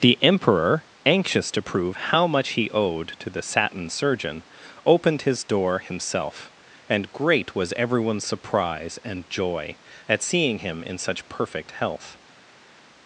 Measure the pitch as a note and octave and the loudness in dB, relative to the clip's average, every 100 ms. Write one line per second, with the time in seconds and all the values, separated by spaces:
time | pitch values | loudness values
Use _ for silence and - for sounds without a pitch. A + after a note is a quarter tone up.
0 | B2+ A#2+ D3 F#3+ - F#2 E2+ D3+ - - | 6 6 4 6 4 4 4 2 -2 0
1 | - F#3+ F3+ G#2 - - - G#2 F2 F#2+ | 2 2 2 -2 0 -4 -2 -2 -2 -4
2 | - D#3+ F3 C#3+ C3 - G#2+ G#2+ G2 D#2+ | 0 2 2 0 0 -2 0 0 0 -2
3 | E2 - - F#2 - - G#2 F#2+ E2+ - | -8 -10 -8 -8 -2 0 0 -4 -8 -2
4 | C#3+ A#2+ D#2+ D#2 - - - - - E3+ | 0 0 -4 -8 -14 -20 -20 -2 4 4
5 | E3+ D3+ C#3+ B2 - G#2 F#2 F#2 - F2+ | 4 2 0 -2 0 0 2 0 -4 -8
6 | - F#2+ D2 - - - - - - G#2+ | -4 -4 -4 -8 -18 -20 -20 -20 -2 0
7 | F#2+ - D3+ D3 - G2+ F2 - A#2+ B2 | 0 -2 2 2 0 -4 -2 -2 0 2
8 | A2+ G#2 - G#2+ - G#2+ F2 D#2+ E2 - | 0 -2 -4 -6 0 0 0 -4 -8 -10
9 | - F#2 E2 - F2+ E2 D2+ - - - | -10 -10 -8 -4 -2 -2 -6 -12 -20 -18
10 | - G#2+ - F3+ D3+ G#2 F#2+ E2 - F#2 | 0 0 2 2 2 0 -4 -6 -8 -6
11 | - F2+ - - A#2 D#2+ - - G#2+ D2+ | -4 -6 -8 -6 -4 -4 -10 -4 -4 -4
12 | - - - - - - - - - - | -12 -20 -20 -20 -20 -20 -20 -20 -20 -20